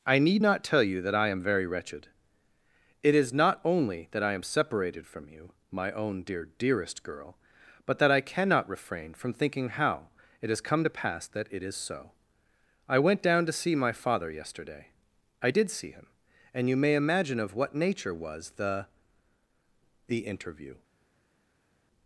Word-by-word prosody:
I 130 0 +6
need 175 +10 +5
not 205 -2 +4
tell - - +5
you 95 -2 -1
that 100 +2 -1
I 105 0 +4
am 95 -2 -3
very 95 -2 +1
wretched. 85 -4 -7 1.0
It 150 0 +6
is 135 -4 +4
not 150 +4 +4
only 115 - +1
that 105 -1 -2
I 105 0 +2
am 95 -2 -6
separated 95 - -1
from 75 - -15
you, 80 +3 -21 0.2
my 95 +1 -3
own 105 -4 -5
dear, 85 -3 -7
dearest - - -1
girl, - - -13 0.5
but - - -2
that 145 -1 +7
I 140 -1 +6
cannot 175 - +2
refrain 80 -4 -9
from 120 +9 -6
thinking 135 -3 -2
how - - -1 0.3
it 110 - -5
has 110 - 0
come 155 +1 +1
to 155 - +2
pass 85 0 -5
that 105 +1 -6
it 95 -2 -8
is 95 0 -7
so. - - -9 0.8
I 130 - +4
went 190 +8 +4
down 170 -1 +4
to 160 - -2
see 170 -2 0
my 125 -6 +1
father 115 -8 -1
yesterday. 75 -1 -13 0.5
I 125 - +3
did 210 - +3
see - - -7
him, - - -23 0.5
and 125 0 0
you 130 - +2
may 145 +2 +4
imagine 145 -3 +1
of 105 -3 -4
what 140 +4 -2
nature 175 - -1
was 80 0 -11
the 100 -1 -3 1.2
the 120 - -1
interview. 100 -3 -11
115 Hz, 175 wpm, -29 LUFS, 95-150 Hz, 1.2 s, that